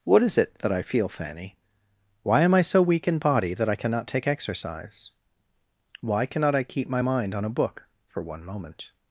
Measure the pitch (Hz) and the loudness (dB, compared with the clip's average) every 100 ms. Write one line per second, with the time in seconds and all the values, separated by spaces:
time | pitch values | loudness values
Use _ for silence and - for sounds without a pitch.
0 | - 202 233 - - _ 104 92 - 123 | 6 6 6 2 0 _ -2 -2 0 0
1 | 95 - 78 78 95 _ _ _ _ _ | -2 -4 -10 -8 -12 _ _ _ _ _
2 | _ _ 101 120 175 185 175 190 175 170 | _ _ 2 4 6 4 4 4 4 2
3 | - 160 151 131 90 90 107 104 117 117 | 0 0 2 2 0 -2 -2 0 -2 -4
4 | 117 135 143 143 - 92 - 80 - - | -4 -4 -2 -4 -4 -4 -4 -8 -12 -14
5 | - _ _ _ _ _ _ _ _ - | -16 _ _ _ _ _ _ _ _ -10
6 | 113 104 131 160 147 139 127 139 127 127 | -2 0 0 0 0 0 -2 -6 -2 -2
7 | 127 131 101 104 107 131 120 - _ _ | 0 0 -2 -2 -4 -2 -2 -4 _ _
8 | _ - 82 80 85 101 80 - - _ | _ -10 -8 -12 -10 -10 -12 -16 -18 _
9 | _ | _